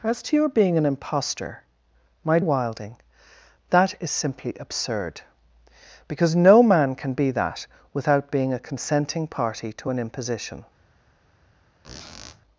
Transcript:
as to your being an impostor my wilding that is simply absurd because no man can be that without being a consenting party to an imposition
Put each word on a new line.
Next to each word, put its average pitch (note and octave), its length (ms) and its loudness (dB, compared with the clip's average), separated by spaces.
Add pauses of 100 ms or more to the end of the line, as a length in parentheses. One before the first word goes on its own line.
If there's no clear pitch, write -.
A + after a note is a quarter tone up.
as A#3 200 -4
to - 120 0
your D4+ 140 2
being F#3+ 300 2
an D3+ 60 2
impostor C3+ 760 -4 (600)
my D#3+ 160 2
wilding A#2+ 580 -2 (720)
that F#3 280 4
is F3 120 -8
simply - 500 -6
absurd G#2 640 -6 (840)
because E3 300 0
no G3 260 10
man D#3 320 4
can C3 200 -6
be C#3 160 0
that F#2+ 360 -4 (280)
without C#3+ 360 0
being C3 220 0
a B2 60 -4
consenting D3 680 -4
party A2+ 460 -6
to - 180 -8
an B2+ 80 -2
imposition A#2 680 -8 (1900)